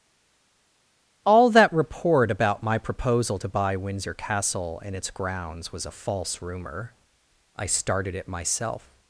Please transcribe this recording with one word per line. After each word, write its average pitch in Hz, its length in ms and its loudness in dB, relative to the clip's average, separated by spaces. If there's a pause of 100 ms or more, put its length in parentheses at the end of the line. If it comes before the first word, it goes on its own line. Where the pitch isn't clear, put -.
(1300)
All 226 240 8
that 214 220 8
report 156 580 2
about 101 320 2
my 110 140 0
proposal 120 640 0
to 98 140 -6
buy 98 260 0
Windsor 98 400 -6
Castle 90 680 -4
and 98 120 -8
its - 160 -8
grounds 87 600 -8
was 82 140 -10
a - 60 -10
false - 500 -6
rumor. 90 540 -10 (600)
I 104 120 -6
started 95 480 -2
it 92 120 -8
myself. 110 640 -6 (180)